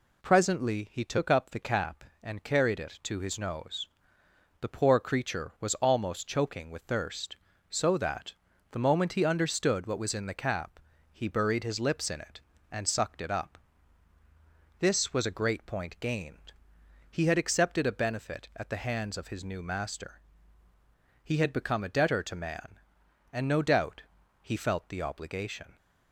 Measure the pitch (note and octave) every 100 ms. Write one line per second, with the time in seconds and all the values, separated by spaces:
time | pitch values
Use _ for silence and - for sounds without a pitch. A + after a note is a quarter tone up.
0 | _ _ - F#3 F#3 E3+ A#2+ G#2+ G#2 -
1 | A2+ - - C3+ - A2+ - A2+ E2 -
2 | - _ - G#2 - C#3+ B2+ F#2+ D#2+ -
3 | - G2+ F#2+ - G2 D#2+ - - - _
4 | _ _ _ _ _ _ B2 - C#3 B2
5 | - B2+ - F2+ D2+ _ G#2+ - C3 B2+
6 | G2 E2+ - C#3+ C#3+ - E2 E2 - A#2
7 | E2+ - - - _ _ _ - D#3+ F3+
8 | F2 C#2+ - - _ _ _ A#2 B2+ D#3+
9 | F3+ - D#3+ E3 D#3+ - D3 G2+ F#2 G2+
10 | G#2+ A2 G2 F#2 C3+ F#2+ - - - _
11 | _ - A2 A2 G#2+ A#2 A#2 G#2+ B2 D#3
12 | - D2+ - - _ _ _ G#2+ G2+ -
13 | G#2+ - E2+ G2 - - _ _ _ _
14 | _ _ - - - - - _ F3+ G3
15 | - C3 A2 G2+ A2 A2 - G2+ F2 -
16 | A#2 A#2 D#2 A#1 - - - - - -
17 | - - E3 E3+ - - F3 - C3+ G#2+
18 | A#2 A2 - - - - A2 G#2 A#2+ A#2
19 | G#2 G2 - F#2+ F#2 F#2+ F2 F#2+ G#2 -
20 | - - _ - - - - _ _ _
21 | _ _ - D#3 D#3 C3 - A#2 F#2+ C#3
22 | D#3 A#2 - F2+ E2 D#2 - - _ _
23 | _ _ _ B2 C3+ D3 D3+ B2+ D#2 -
24 | - _ _ _ - A2 - F#2 _ F#2+
25 | D2+ C#2+ D#2+ F#2 G#2 - - _ _ _
26 | _